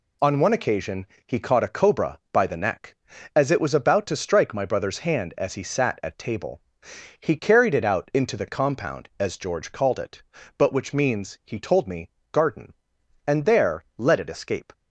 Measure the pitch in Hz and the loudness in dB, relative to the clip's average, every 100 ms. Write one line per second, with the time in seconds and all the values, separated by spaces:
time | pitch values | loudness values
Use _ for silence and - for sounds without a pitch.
0 | _ _ 143 143 180 226 - 101 92 95 | _ _ 0 4 2 2 0 -2 -2 -8
1 | 95 _ _ 120 - 123 104 - 196 156 | -10 _ _ -6 2 2 2 2 2 2
2 | 76 - _ 113 98 85 104 - - _ | -2 -4 _ 0 0 -2 -4 -6 -16 _
3 | _ - - - 135 170 151 147 147 185 | _ -20 0 2 4 2 2 2 2 2
4 | 208 156 - 202 165 104 98 104 98 - | 0 -8 2 2 2 -2 -2 -2 -2 -4
5 | 170 147 87 - 92 - - - 123 - | -4 -2 -4 -6 -8 -6 -8 -2 -2 -2
6 | 80 - - 110 64 62 _ _ - - | -10 -10 -8 -6 -6 -12 _ _ -20 -20
7 | - _ - 156 - 226 240 139 107 92 | -20 _ -2 -2 4 4 6 2 2 0
8 | - 135 127 107 98 - 135 135 82 67 | 0 -2 -2 -4 -8 -2 -2 -2 -8 -10
9 | - _ 98 - 92 82 - - 135 117 | -16 _ -4 -4 -6 -6 -8 -2 0 0
10 | - - _ - - _ 143 131 - 143 | -8 -14 _ -20 -20 _ 2 2 -2 0
11 | 139 107 95 - _ 110 - 185 110 85 | 0 -2 -6 -16 _ -12 2 2 2 -10
12 | 82 _ _ 147 160 - - _ _ _ | -12 _ _ 0 0 -2 -20 _ _ _
13 | _ _ - 151 151 226 98 80 _ - | _ _ -2 0 4 4 2 -2 _ -2
14 | 123 147 160 - - 101 - - _ | 2 2 0 -10 -6 -6 -6 -20 _